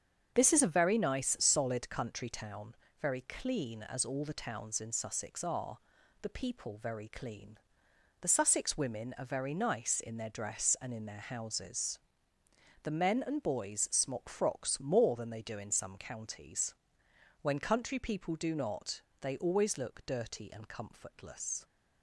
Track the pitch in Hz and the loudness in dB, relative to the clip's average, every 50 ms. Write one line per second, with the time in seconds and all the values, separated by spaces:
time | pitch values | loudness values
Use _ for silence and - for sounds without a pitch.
0 | _ _ _ _ _ _ _ 240 262 - 339 294 269 180 147 180 170 180 214 233 | _ _ _ _ _ _ _ 6 8 8 8 8 6 6 6 6 6 6 6 4
1 | 190 139 135 135 135 - - - - - - 156 135 127 123 123 - - - - | 4 4 2 2 0 -2 0 4 4 6 6 6 4 2 2 0 -2 -2 -2 -2
2 | 127 113 - - 131 117 - - 113 107 101 104 107 110 - _ _ _ _ _ | -2 -2 -4 -6 -6 -6 -6 -6 -8 -8 -8 -10 -10 -12 -16 _ _ _ _ _
3 | - 143 131 127 - - - - - 254 262 226 147 113 113 110 107 - - 127 | -2 0 0 -2 -4 -8 -12 -4 -2 0 0 0 0 -2 -4 -8 -8 -6 -2 -2
4 | - 117 135 143 147 147 147 - - 131 113 107 107 110 107 - 110 113 - - | -2 -2 0 -2 -2 -4 -6 -6 -6 -6 -6 -6 -6 -4 -4 -4 -4 -2 -4 -4
5 | - 101 - - - - - - - 175 151 107 - - - - _ _ _ _ | -4 -4 -4 -6 -6 -6 -8 -4 -2 -2 0 -2 -2 -4 -8 -12 _ _ _ _
6 | _ _ _ _ - 208 _ - - 247 247 - - 120 104 104 - 117 113 107 | _ _ _ _ -10 -8 _ -4 -4 -4 -4 -6 -8 -10 -8 -4 -4 -4 -4 -4
7 | 107 110 - - - 120 107 98 104 104 110 - _ _ _ _ _ _ _ _ | -8 -10 -10 -8 -8 -8 -8 -10 -14 -16 -20 -20 _ _ _ _ _ _ _ _
8 | _ _ _ _ - 180 - - 302 - - 302 - - - 156 143 123 113 104 | _ _ _ _ 2 4 6 6 6 6 4 4 2 0 0 2 0 0 0 -4
9 | 117 127 - - 131 123 143 131 131 139 147 180 233 139 123 110 117 - - - | -6 -6 -6 -8 -6 -2 -2 -2 0 0 0 0 2 0 0 0 0 0 0 0
10 | - 113 113 113 113 110 - - 110 104 104 - - - - - - 127 120 110 | 0 -6 -6 -6 -6 -6 -4 -4 -6 -4 -4 0 2 2 2 2 0 -6 -6 -6
11 | 107 104 104 104 - - 131 117 113 110 - - 95 - - - - - - - | -6 -8 -10 -10 -8 -8 -6 -6 -4 -4 -4 -6 -6 -6 -6 -4 -4 -4 -4 -8
12 | _ _ _ _ _ _ _ _ _ _ _ _ _ - - - - 151 151 160 | _ _ _ _ _ _ _ _ _ _ _ _ _ -20 -20 -8 -4 -4 0 2
13 | 180 185 214 254 262 - 285 302 _ 170 139 120 101 98 104 104 - - - - | 4 4 4 2 0 0 -2 0 _ 0 0 0 -2 -4 -2 -2 -2 2 2 0
14 | - 139 127 - _ - - - 190 135 - - - - - - 131 139 175 226 | 2 0 -2 -6 _ -10 -2 2 2 2 2 0 -4 -4 -4 -2 0 6 6 8
15 | 247 160 120 113 117 117 113 113 110 - 110 101 101 104 - - 104 95 95 98 | 8 8 4 0 -2 -6 -6 -6 -6 -6 -6 -6 -4 -2 -2 -2 -2 -4 -10 -12
16 | - - 127 113 110 - - - 73 73 90 - - - - _ _ _ _ _ | -10 -8 -8 -8 -8 -10 -12 -12 -14 -8 -4 -4 -4 -4 -4 _ _ _ _ _
17 | _ _ _ _ - - _ _ - 147 139 147 - - 214 247 233 - 269 254 | _ _ _ _ -20 -20 _ _ 0 0 0 0 4 2 2 2 2 -2 -4 -4
18 | - - 214 185 - - 160 156 - 165 160 151 127 107 101 - - - - - | -2 -2 -2 -2 0 -4 -2 0 0 0 2 2 0 0 -2 -4 -6 -8 -8 -8
19 | _ _ _ _ - 135 139 - - 170 180 202 208 214 - 147 127 - _ - | _ _ _ _ -6 -6 -4 0 0 4 4 4 4 4 2 -2 -2 -4 _ -10
20 | _ - 135 123 113 - - - 107 95 - 104 104 _ - - 113 - - - | _ -4 -2 -2 -2 -6 -8 -10 -10 -12 -12 -14 -12 _ -8 -10 -10 -10 -12 -16
21 | - - _ - - 76 - - - - - - - _ _ _ _ _ _ _ | -18 -16 _ -14 -16 -14 -10 -8 -6 -6 -6 -6 -8 _ _ _ _ _ _ _